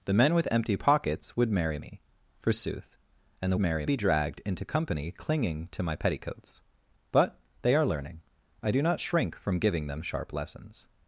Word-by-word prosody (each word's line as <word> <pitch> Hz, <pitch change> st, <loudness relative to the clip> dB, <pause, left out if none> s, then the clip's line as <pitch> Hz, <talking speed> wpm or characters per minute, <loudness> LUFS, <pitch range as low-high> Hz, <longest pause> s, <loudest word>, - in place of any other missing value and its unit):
The 95 Hz, -, 0 dB
men 125 Hz, +10 st, +6 dB
with 170 Hz, -1 st, +3 dB
empty 115 Hz, -3 st, +2 dB
pockets 145 Hz, +6 st, +2 dB
would 120 Hz, -2 st, +3 dB
marry 80 Hz, -6 st, 0 dB
me, -, -, -13 dB, 0.4 s
forsooth, -, -, 0 dB, 0.4 s
and 95 Hz, 0 st, 0 dB
the -, -, +3 dB
marry 80 Hz, -6 st, 0 dB
be 140 Hz, -, +2 dB
dragged 75 Hz, -, +1 dB
into 100 Hz, 0 st, -3 dB
company 85 Hz, -, -2 dB
clinging 95 Hz, -, -2 dB
to -, -, -4 dB
my 80 Hz, -3 st, -1 dB
petticoats. -, -, -4 dB, 0.5 s
But -, -, +4 dB, 0.2 s
they 125 Hz, +3 st, +5 dB
are 155 Hz, 0 st, +5 dB
learning. 80 Hz, -, -3 dB, 0.4 s
I 105 Hz, -, +1 dB
do 135 Hz, +2 st, +3 dB
not 170 Hz, +2 st, +2 dB
shrink 170 Hz, -1 st, +1 dB
from 95 Hz, -3 st, -2 dB
giving 85 Hz, -8 st, +1 dB
them 75 Hz, +2 st, -6 dB
sharp -, -, -5 dB
lessons." -, -, -8 dB
100 Hz, 180 wpm, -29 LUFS, 80-130 Hz, 0.5 s, men